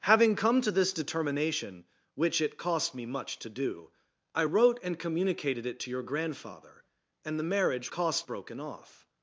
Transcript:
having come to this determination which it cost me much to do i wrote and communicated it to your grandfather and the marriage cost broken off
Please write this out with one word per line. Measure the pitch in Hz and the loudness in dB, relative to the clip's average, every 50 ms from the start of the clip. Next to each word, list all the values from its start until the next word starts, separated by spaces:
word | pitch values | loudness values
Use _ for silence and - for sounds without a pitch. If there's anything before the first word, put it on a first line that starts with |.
having | - 190 214 220 226 220 208 | 8 6 8 8 8 4 4
come | - 196 220 247 254 | 4 2 4 4 4
to | 254 233 | 2 2
this | 180 190 185 - - | 2 2 2 2 0
determination | 165 151 - - 165 156 147 139 143 151 160 151 - 120 101 92 87 85 _ _ _ _ _ _ | -4 -4 -2 -2 -2 -2 0 0 0 0 0 -2 -4 -6 -8 -12 -14 -18 _ _ _ _ _ _
which | 165 165 165 156 - | 0 0 0 2 0
it | 156 147 - | -2 -2 -4
cost | - - 175 170 156 - - - | -4 -2 -2 0 0 -2 -4 -4
me | 127 117 | -6 -6
much | 117 131 135 113 - - - | -4 -4 -6 -6 -6 -10 -10
to | - 113 | -10 -10
do | 104 123 139 120 95 85 82 - _ _ _ _ _ _ _ _ _ | -4 -2 -2 -2 -2 -4 -10 -18 _ _ _ _ _ _ _ _ _
i | 160 160 | 0 0
wrote | 156 156 214 240 247 233 240 | 2 4 6 6 6 6 2
and | - 180 175 | -4 -4 -4
communicated | - - 170 160 170 190 190 170 - - 143 127 120 113 | -2 -2 -2 0 2 0 0 0 0 -2 -2 -2 0 -2
it | 123 120 - | -4 -6 -6
to | - 127 | -6 -4
your | 123 127 120 | -4 -6 -4
grandfather | 107 139 151 165 160 139 - - 107 92 80 - 73 - - _ _ _ _ _ _ _ _ _ | -2 -2 -2 -2 -2 -4 -6 -10 -14 -14 -14 -18 -20 -20 -20 _ _ _ _ _ _ _ _ _
and | 156 156 | -4 -4
the | 156 156 | -2 -2
marriage | 170 190 202 190 160 131 127 120 - | 0 0 2 2 2 2 0 -4 -6
cost | - 170 180 165 151 - | -2 0 0 0 0 -2
broken | - - 120 101 95 - 117 127 | -4 -4 -8 -8 -6 -10 -10 -8
off | 151 151 107 - - - - - _ _ _ _ | -8 -10 -10 -12 -16 -20 -20 -20 _ _ _ _